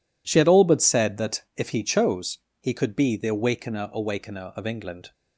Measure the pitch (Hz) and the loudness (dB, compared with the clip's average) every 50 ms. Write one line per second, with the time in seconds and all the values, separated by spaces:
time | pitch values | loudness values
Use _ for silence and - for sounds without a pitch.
0 | _ _ _ _ _ - - 160 151 165 185 196 196 170 165 - - - - 123 | _ _ _ _ _ 2 4 4 6 8 8 8 8 6 4 4 4 2 2 2
1 | 110 104 101 104 110 107 - - _ _ _ - - - - 113 104 - - 196 | 0 0 -2 -4 -6 -6 -6 -10 _ _ _ -8 -6 -4 -4 -4 -4 0 0 2
2 | 240 - 98 90 90 - - _ _ _ _ _ _ 131 123 - 147 113 101 - | 2 2 0 -2 -6 -10 -10 _ _ _ _ _ _ -6 -2 -2 -4 -4 0 0
3 | 143 131 110 98 - 110 107 104 113 123 120 - - 120 110 104 104 104 - 113 | 0 0 0 -2 -2 -4 -2 0 0 -2 -2 -2 -6 -8 -6 -6 -8 -6 -6 -6
4 | 107 107 104 98 - 101 101 95 92 92 - 107 98 110 117 113 - 92 87 87 | -4 -4 -4 -6 -8 -10 -12 -12 -12 -12 -12 -8 -8 -8 -8 -8 -10 -12 -12 -12
5 | 90 - _ _ _ _ _ | -16 -20 _ _ _ _ _